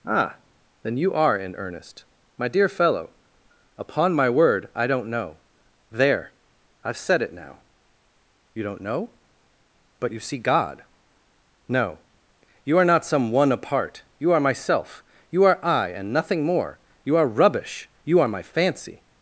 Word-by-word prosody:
"Ah, - - 0 0.4
then 115 +2 -5
you 185 +7 +1
are 155 -8 +3
in 95 -2 -9
earnest! 90 -3 -12 0.3
My 125 - -3
dear 195 +7 +3
fellow, 170 -2 0 0.7
upon 175 +4 0
my 135 -4 +3
word 160 +7 +3
I 120 - 0
don't 125 -4 -1
know. 115 -9 -5 0.6
There! - - +2 0.5
I've - - -6
said - - +1
it - - -5
now!" - - -17 1.0
"You 110 - -6
don't 100 -1 -8
know, - - -5 0.9
but - - -4
you 115 - -9
see 140 +7 -7
God? 115 - 0 0.8
No, - - -1 0.7
you 155 +6 +3
are 185 - +7
not 170 -2 +5
some 145 -8 0
one 135 +3 +4
apart, 120 - -3
you 175 - +2
are 165 - +5
myself, 135 -3 -1 0.3
you 185 +4 +4
are 190 -2 +5
I 165 - +1
and 100 +4 -8
nothing 160 0 0
more! 175 +1 -1 0.2
You 150 +5 +2
are 160 - +5
rubbish, 115 - +1 0.2
you 175 +4 +5
are 155 - +4
my 95 -6 -6
fancy!" - - -2
140 Hz, 155 wpm, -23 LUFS, 115-170 Hz, 1.0 s, are